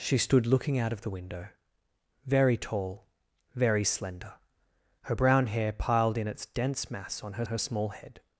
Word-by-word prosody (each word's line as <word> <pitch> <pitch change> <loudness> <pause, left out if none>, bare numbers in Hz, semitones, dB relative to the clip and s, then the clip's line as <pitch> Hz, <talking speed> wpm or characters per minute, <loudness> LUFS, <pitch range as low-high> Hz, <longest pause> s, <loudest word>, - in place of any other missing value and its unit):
She 135 - +2
stood 125 0 +4
looking 130 +2 +2
out 115 -1 -1
of 110 -3 -5
the 110 - -6
window, 90 0 -10 0.8
very 135 -2 +4
tall, 100 -3 -6 0.5
very 115 -4 +2
slender, 95 -2 -2 0.7
her - - -2
brown 130 0 +5
hair 110 0 -1
piled 115 +1 +2
in 110 -2 -2
its 105 - -7
dense 130 +2 -3
mass - - -7
on 105 -1 -10
her 120 +3 -4
her 115 0 -4
small 105 -1 -2
head. - - -16
115 Hz, 170 wpm, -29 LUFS, 105-125 Hz, 0.8 s, brown